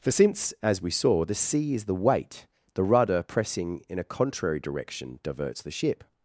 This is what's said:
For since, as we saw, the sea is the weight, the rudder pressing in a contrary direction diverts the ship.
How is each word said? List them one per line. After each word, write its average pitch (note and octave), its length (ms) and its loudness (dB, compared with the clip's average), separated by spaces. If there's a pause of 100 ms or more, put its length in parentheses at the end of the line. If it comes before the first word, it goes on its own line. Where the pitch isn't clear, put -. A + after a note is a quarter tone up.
For - 80 0
since, - 560 4
as G#2 180 2
we F2 100 -2
saw, F2 340 2
the G#2 100 -4
sea D3 400 -2
is G#2 120 -4
the G2 80 0
weight, G2+ 520 0 (280)
the F#2+ 100 0
rudder G2 400 4
pressing F2 680 -4
in F#2 100 -6
a F2 60 -4
contrary F2+ 560 -2
direction C2 640 -8
diverts C2+ 400 -6
the D2 100 -12
ship. - 320 -4 (200)